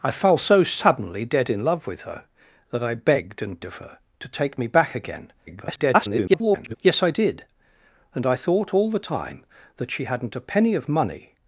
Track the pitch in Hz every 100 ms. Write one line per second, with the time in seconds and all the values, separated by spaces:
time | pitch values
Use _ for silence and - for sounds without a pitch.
0 | 135 - 196 165 - 202 170 - 202 131
1 | 95 98 117 139 127 104 131 170 101 92
2 | - 82 _ _ _ _ _ 120 120 117
3 | - 113 95 - 101 92 95 - - -
4 | _ _ 131 - 143 - 117 160 151 120
5 | - 78 - _ - 87 - - 143 -
6 | 104 110 95 185 220 196 - - 185 -
7 | 180 160 208 - - _ _ _ _ _
8 | _ - 127 123 - 185 202 190 220 220
9 | - 131 69 - _ - - _ 123 -
10 | 123 127 117 - - 202 226 190 - 156
11 | 110 76 - _